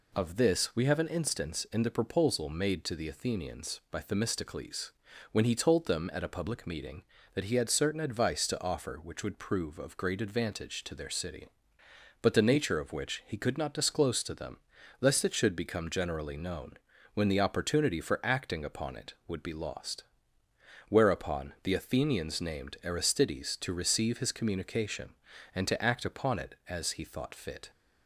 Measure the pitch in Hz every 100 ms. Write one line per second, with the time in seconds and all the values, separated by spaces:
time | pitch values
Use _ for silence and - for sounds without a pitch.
0 | _ - 82 95 120 90 - - 131 147
1 | 160 170 143 - 76 - - 107 117 -
2 | 113 170 - - 76 80 98 90 - 82
3 | 80 - 127 110 69 58 - - _ 80
4 | - 101 113 - - 76 - - - _
5 | _ - - 139 123 113 - 165 - 82
6 | 87 82 85 - 85 120 - 80 67 76
7 | - - - - 95 123 117 - 151 156
8 | 156 113 107 87 - - 90 85 - 85
9 | 82 - 104 - - 98 80 78 71 -
10 | 92 95 107 117 113 - 69 - - -
11 | 71 - 85 - - _ _ _ - -
12 | - _ 117 113 110 147 - 82 71 73
13 | 69 - - - 123 139 147 - - -
14 | 139 110 - - - - _ - - -
15 | 127 - 190 - 110 87 87 92 82 92
16 | 87 80 73 73 87 82 62 - _ _
17 | - - 101 98 95 - - 151 147 82
18 | - - 113 131 - 82 73 - 71 60
19 | - - - 80 85 78 78 - - -
20 | - _ _ _ _ _ - - - 104
21 | 107 85 - 71 69 - 92 90 - 127
22 | 151 110 78 - 85 76 69 - 85 87
23 | - - 131 69 - - - 87 92 -
24 | 113 117 120 - 113 95 - 117 107 -
25 | 67 _ _ - - 92 95 110 113 120
26 | 92 - 135 101 64 - - 87 - -
27 | 80 - - - - 73 - _ _ _